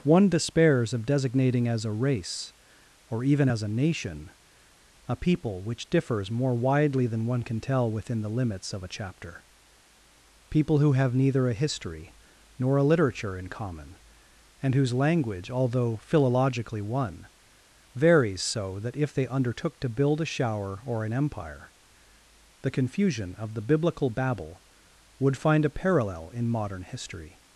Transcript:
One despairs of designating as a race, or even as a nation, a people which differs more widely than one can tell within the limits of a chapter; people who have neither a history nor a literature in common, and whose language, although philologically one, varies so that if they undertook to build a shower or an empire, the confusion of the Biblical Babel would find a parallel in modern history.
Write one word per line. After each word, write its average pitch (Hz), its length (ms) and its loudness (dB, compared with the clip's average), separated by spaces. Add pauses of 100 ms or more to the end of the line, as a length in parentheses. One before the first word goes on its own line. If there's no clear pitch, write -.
One 175 260 8
despairs 151 640 4
of 113 120 -4
designating 127 600 2
as 117 180 -2
a 110 60 -2
race, 117 600 -4 (580)
or 117 120 -4
even 139 240 4
as 117 200 2
a 104 40 -4
nation, 107 640 -2 (800)
a 123 80 -2
people 120 440 -2
which 113 300 -8
differs 110 400 -2
more 123 240 0
widely 131 520 2
than 113 200 -2
one 120 160 -2
can 110 160 -4
tell 123 320 -2
within 110 300 -4
the 104 80 -6
limits 110 440 -4
of 92 120 -8
a 90 40 -12
chapter; 92 540 -12 (1080)
people 151 280 4
who 147 140 6
have 131 220 2
neither 131 340 2
a 110 100 -2
history 85 560 -6 (460)
nor 131 160 2
a 139 80 4
literature 135 520 2
in 92 120 -10
common, 85 480 -12 (680)
and 135 140 2
whose 127 180 2
language, 127 560 0
although 123 480 0
philologically 127 840 2
one, 101 460 -4 (640)
varies 127 480 4
so 98 380 -4
that 117 160 -6
if 147 180 -2
they 131 140 0
undertook 127 540 -2
to 131 80 -2
build 143 320 0
a 160 100 -4
shower 104 540 -2
or 117 180 -4
an 110 100 -4
empire, 92 600 -4 (920)
the 135 80 -2
confusion 127 680 0
of 110 160 -8
the 113 80 -6
Biblical 151 480 0
Babel 107 500 -4 (580)
would 135 200 2
find 151 260 4
a 147 60 0
parallel 101 640 -2
in 117 160 -2
modern 101 320 -4
history. 85 580 -14 (140)